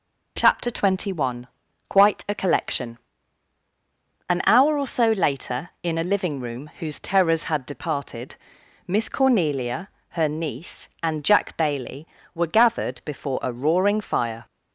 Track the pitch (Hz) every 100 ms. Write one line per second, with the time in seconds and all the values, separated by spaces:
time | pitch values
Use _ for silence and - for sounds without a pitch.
0 | _ _ _ - 233 - 240 - 196 190
1 | 202 170 131 123 123 _ _ _ _ 196
2 | 202 - - 208 190 151 - - 120 117
3 | _ _ _ _ _ _ _ _ _ _
4 | _ _ - 175 - 226 294 294 269 -
5 | 226 214 160 139 - 127 175 _ 175 165
6 | 170 196 175 139 120 120 151 - 160 147
7 | - 196 170 165 - 156 127 139 170 143
8 | - 117 139 - - - _ _ - 196
9 | 226 - 262 226 156 139 120 127 196 _
10 | _ - 156 156 165 120 - - - _
11 | 165 156 143 202 - - 156 143 120 143
12 | 160 _ - 170 165 214 233 - 110 131
13 | - 143 143 131 127 120 143 175 196 208
14 | - 139 117 113 - _ _